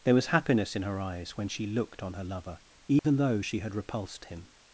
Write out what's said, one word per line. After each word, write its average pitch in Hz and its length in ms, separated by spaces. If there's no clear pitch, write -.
There 123 120
was 127 120
happiness 131 480
in 104 60
her 98 180
eyes 90 380
when 104 100
she 107 200
looked 107 340
on 92 140
her 101 80
lover, 90 360
even 143 300
though 123 260
she 104 180
had 104 160
repulsed - 500
him. 87 220